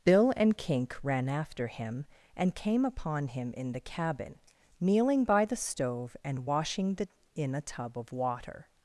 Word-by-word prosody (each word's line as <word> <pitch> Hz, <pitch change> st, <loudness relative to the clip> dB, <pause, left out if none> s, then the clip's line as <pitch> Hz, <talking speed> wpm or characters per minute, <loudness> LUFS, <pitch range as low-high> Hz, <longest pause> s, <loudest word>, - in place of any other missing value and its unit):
Bill 205 Hz, +8 st, +8 dB
and 215 Hz, 0 st, +5 dB
Kink 125 Hz, -6 st, -1 dB
ran 135 Hz, -1 st, +1 dB
after 140 Hz, -4 st, -3 dB
him, 115 Hz, +5 st, -7 dB, 0.3 s
and 180 Hz, 0 st, +1 dB
came 230 Hz, +5 st, +2 dB
upon 155 Hz, -, -2 dB
him 125 Hz, -2 st, -6 dB
in 130 Hz, +1 st, -5 dB
the 125 Hz, -, -5 dB
cabin, 160 Hz, +2 st, -5 dB, 0.4 s
kneeling 235 Hz, +8 st, +5 dB
by 210 Hz, -1 st, +6 dB
the 245 Hz, +3 st, -3 dB
stove 125 Hz, -, -2 dB
and 135 Hz, -1 st, -5 dB
washing 160 Hz, +7 st, 0 dB
the 205 Hz, 0 st, -3 dB, 0.3 s
in 140 Hz, -4 st, -2 dB
a 145 Hz, -, -3 dB
tub 120 Hz, -4 st, -8 dB
of 120 Hz, +1 st, -9 dB
water. 125 Hz, -2 st, -4 dB
145 Hz, 170 wpm, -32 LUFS, 125-200 Hz, 0.4 s, Bill